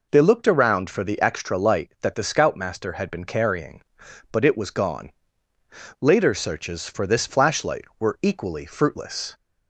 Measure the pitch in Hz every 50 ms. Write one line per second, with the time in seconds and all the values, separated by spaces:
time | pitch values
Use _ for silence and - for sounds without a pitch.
0 | _ _ - 147 151 185 233 233 - 233 180 143 123 113 104 92 95 - - -
1 | 98 92 104 - 92 113 - - - - 104 92 98 107 104 85 - _ _ _
2 | - - - - 104 - - - 151 156 - - 95 92 90 - - 95 87 -
3 | 98 82 - 87 90 - - 110 117 110 92 85 76 65 - - _ _ _ _
4 | - - - - _ _ - 113 117 156 - 110 101 - _ - 101 90 73 50
5 | 50 - _ _ _ _ _ _ _ _ _ _ _ _ - - - - - _
6 | 135 135 180 233 196 147 101 - - - 82 - - - 87 82 - - - -
7 | 101 90 110 123 - - - 135 135 156 151 - - 85 69 - - _ _ _
8 | 110 110 - _ - 202 190 - - 92 80 73 71 - - - 147 147 - -
9 | 104 - - - - - - _ _ _ _ _ _